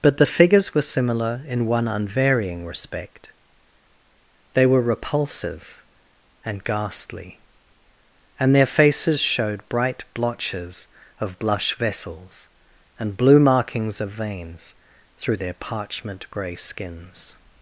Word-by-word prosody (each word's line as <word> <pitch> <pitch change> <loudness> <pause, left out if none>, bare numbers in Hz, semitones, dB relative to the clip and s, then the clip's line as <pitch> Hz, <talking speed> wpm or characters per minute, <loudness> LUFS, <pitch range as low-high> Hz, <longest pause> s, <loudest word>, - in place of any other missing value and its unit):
But 145 -2 +5
the 150 - +7
figures 190 +6 +5
were 150 - +3
similar 120 -4 +1
in 120 -4 -2
one 115 0 +1
unvarying 105 -4 0
respect: 85 - -10 1.2
they 130 0 +6
were 130 0 +5
repulsive 140 +5 -3 0.6
and 105 -3 -7
ghastly, 105 -3 -6 1.0
and 130 +1 +4
their 135 -1 +7
faces 150 +2 +5
showed 105 -9 -1
bright 125 +1 -2
blotches 95 -7 -5 0.3
of 95 -3 -7
blush 105 -3 0
vessels 90 +3 -3 0.5
and 105 -3 -6
blue 140 +3 +8
markings 120 -6 +2
of 105 -2 -5
veins 95 -6 -9 0.4
through 110 - -2
their 90 -2 -6
parchment 105 -2 -9
gray 95 -4 -7
skins. 90 -1 -7
115 Hz, 110 wpm, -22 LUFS, 100-130 Hz, 1.2 s, blue